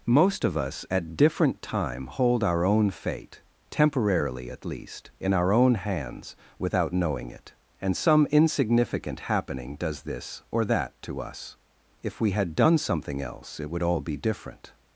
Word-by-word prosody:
Most 155 +11 +4
of 80 - +1
us 70 -3 -4
at 85 -4 -2
different - - +4
time 65 +1 -4
hold 120 -3 +2
our 85 -2 +2
own 105 +1 +4
fate, 95 - -7 0.3
temporarily 95 - +1
at 65 - -12
least, - - -9
in 95 +1 +1
our 90 +1 +3
own 125 +2 +6
hands 90 - -5 0.2
without - - 0
knowing 80 -9 -1
it, - - -17 0.3
and 95 -2 -1
some 155 -2 +5
insignificant 140 -6 +2
happening 65 +1 -3
does 75 -1 -4
this - - -8
or 115 0 +1
that - - -1
to - - -6
us. - - -10 0.4
If - - -6
we 110 -2 +2
had 95 -5 -1
done 160 - +6
something 75 - -2
else 65 -2 -9
it 75 -1 -6
would 85 +2 -3
all 85 -1 +1
be 75 -3 -5
different." 110 +9 -5
95 Hz, 165 wpm, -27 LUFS, 75-120 Hz, 0.4 s, own